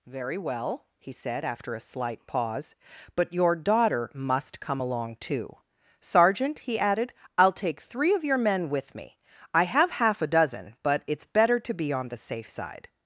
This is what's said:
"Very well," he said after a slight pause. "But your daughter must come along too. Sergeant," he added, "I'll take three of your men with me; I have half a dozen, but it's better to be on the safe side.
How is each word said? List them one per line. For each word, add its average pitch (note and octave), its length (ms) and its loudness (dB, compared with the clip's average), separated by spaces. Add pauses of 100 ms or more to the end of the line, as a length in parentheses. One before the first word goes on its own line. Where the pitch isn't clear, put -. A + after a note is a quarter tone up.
"Very C3 300 -6
well," C#3+ 600 -4
he - 140 -12
said B2 320 -6
after A#2+ 320 -6
a A2+ 60 -8
slight B2 440 -6
pause. A#2+ 500 -4 (400)
"But F3 180 0
your F3 220 4
daughter E3+ 580 2
must C3+ 460 -2
come C3+ 220 -4
along A#2+ 380 -4
too. - 400 -6 (440)
Sergeant," G3 580 4
he A#3 180 -4
added, G#3 360 0 (240)
"I'll F#3+ 140 8
take F#3 300 -4
three D4+ 320 -2
of F4 100 0
your C#4 140 0
men F#3+ 320 0
with C#3 240 -2
me; D#2 240 -16 (360)
I E3 100 4
have C4+ 280 2
half A3 300 0
a D#3+ 60 0
dozen, A#2+ 560 2
but C#3+ 240 0
it's D3+ 180 -4
better A#3 340 4
to A#3+ 140 -6
be D#3+ 180 -2
on B2+ 180 -2
the A#2 80 -8
safe A#2 320 -8
side. - 400 -10 (160)